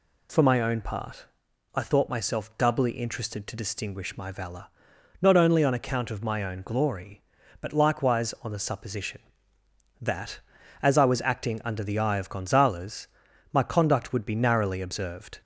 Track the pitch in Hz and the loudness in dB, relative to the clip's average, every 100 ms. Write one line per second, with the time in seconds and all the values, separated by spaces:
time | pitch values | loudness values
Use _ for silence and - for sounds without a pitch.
0 | _ _ _ - 139 127 113 113 - 110 | _ _ _ 4 6 4 2 0 -4 -6
1 | - - - _ _ _ _ - - 139 | -8 -14 -20 _ _ _ _ -6 2 2
2 | - 123 - 117 101 - 120 117 123 - | 2 -2 -2 -4 -6 0 0 2 0 -2
3 | 120 - 110 107 101 110 107 - 107 95 | -6 -6 -6 -8 -8 -8 -8 -6 -8 -6
4 | 92 - 95 92 90 90 - _ _ _ | -8 -8 -10 -8 -10 -10 -16 _ _ _
5 | _ _ 190 180 165 165 143 123 - 131 | _ _ 6 8 6 6 4 2 -2 -4
6 | 120 107 110 107 95 92 92 120 147 95 | -2 -4 -2 -2 -4 -6 -4 0 0 -2
7 | 98 104 _ _ _ - 120 147 151 151 | -12 -20 _ _ _ -12 -4 2 2 4
8 | 131 117 117 - 113 104 - 107 104 101 | 2 2 0 -6 -8 -6 -6 -8 -6 -8
9 | - - _ _ _ _ _ _ _ _ | -8 -12 _ _ _ _ _ _ _ _
10 | 117 90 104 - _ _ - - 139 139 | -6 -6 -8 -14 _ _ -20 0 2 4
11 | 131 127 131 120 123 113 117 107 104 107 | 4 2 -2 -4 -4 -4 -6 -6 -4 -2
12 | 107 101 92 98 92 135 139 87 98 - | 0 -2 -4 -8 2 4 4 0 -10 -12
13 | - _ _ _ _ 135 127 - 160 131 | -16 _ _ _ _ -2 2 2 4 2
14 | - 123 104 110 123 117 101 95 92 - | 2 -4 -2 0 2 2 2 -2 -6 -6
15 | 92 90 - - | -6 -8 -14 -20